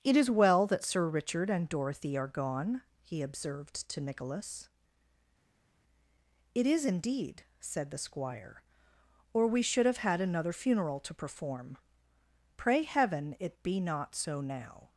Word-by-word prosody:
It 270 +1 +6
is 275 -4 +6
well 200 -4 +8
that 195 -3 0
Sir 180 -3 +2
Richard 160 +5 -1
and 170 -5 0
Dorothy 140 -1 -3
are 135 0 -2
gone," 140 - -3 0.2
he 165 -4 -6
observed 145 +1 -6
to 155 - -5
Nicholas. 140 +7 -7 1.9
"It 245 +1 +3
is 300 0 +4
indeed," 235 +7 -2 0.2
said 150 -3 -5
the - - -7
squire, 130 -5 -8 0.7
"or 225 +1 +4
we 240 +2 +4
should 240 +1 +4
have 250 0 +4
had 180 -3 +2
another 170 -2 0
funeral 180 - +1
to 140 - -9
perform. 135 -4 -8 0.8
Pray 255 +5 +4
Heaven 175 - +1
it 175 -1 -8
be 185 +2 -1
not 155 -6 -3
so 150 -3 -2
now!" 135 -4 -9
170 Hz, 145 wpm, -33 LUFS, 140-220 Hz, 1.9 s, well